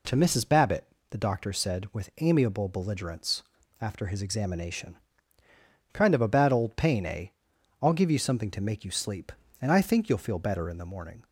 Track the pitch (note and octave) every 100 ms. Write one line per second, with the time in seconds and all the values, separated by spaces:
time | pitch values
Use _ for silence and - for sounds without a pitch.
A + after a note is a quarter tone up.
0 | - B2+ F3 - - D3+ B2 E2 _ _
1 | _ G#2+ G#2 F#2+ G#2 G2 G2+ F#2 G2+ A2
2 | - - D#3+ E3 A#2+ G2+ G2 F#2+ F#2 F#2+
3 | F2 E2 - - _ _ _ _ A2 -
4 | F#2+ G2 G2 A2 G2 F2 E2+ - - -
5 | _ _ _ _ _ _ _ _ _ -
6 | G#3 C#3+ A2+ C#3 C#3+ B2 A#2 - D#3+ A#2
7 | E2+ E2 F2 _ _ _ _ _ D3 E3
8 | F#3 C#3 - B2 G#2+ G#2 G2+ G#2+ F#2+ -
9 | - G2 - - _ _ C3 F#3 F#3+ A3+
10 | G#3+ G#2+ - F2+ F#2+ F2 E2 E2+ F2 F#2+
11 | E2 A2 _